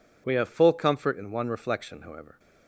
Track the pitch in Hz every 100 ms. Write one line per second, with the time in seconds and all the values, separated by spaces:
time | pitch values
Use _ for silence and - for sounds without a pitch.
0 | _ _ - 127 117 - 165 165 151 143
1 | 143 120 101 113 120 113 - 107 - 78
2 | 82 80 73 - _ _